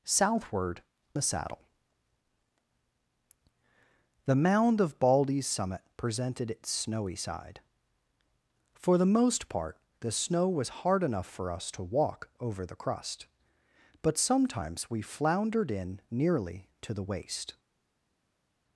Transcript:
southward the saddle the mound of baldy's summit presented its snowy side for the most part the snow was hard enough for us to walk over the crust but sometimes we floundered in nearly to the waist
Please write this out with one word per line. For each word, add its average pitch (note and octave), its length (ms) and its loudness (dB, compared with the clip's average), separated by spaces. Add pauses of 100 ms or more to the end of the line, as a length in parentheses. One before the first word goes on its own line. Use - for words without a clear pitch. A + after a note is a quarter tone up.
southward G#2 760 0 (320)
the C#3+ 80 -2
saddle - 400 -4 (2750)
the C3+ 100 4
mound G#3 460 4
of E3 180 0
baldy's C3+ 480 4
summit F#2 340 -4 (160)
presented B2 540 -2
its - 180 -8
snowy G#2+ 460 -4
side E2+ 460 -8 (1120)
for F3+ 240 4
the F3+ 100 6
most A#3+ 420 4
part D#2+ 280 -4 (240)
the A#2 100 -2
snow F3 380 0
was D#3 340 -4
hard F#3 180 4
enough A2+ 240 0
for F#2 240 -6
us F2 220 -6
to - 120 -10
walk G#2+ 460 0 (100)
over G2+ 260 -4
the - 100 -12
crust - 500 -6 (760)
but D#3+ 140 2
sometimes A2+ 760 0
we A2+ 100 -2
floundered F#3+ 720 0
in F#2+ 300 -4 (100)
nearly A#2 560 0 (140)
to - 120 -8
the G2 100 -4
waist - 520 -6 (1200)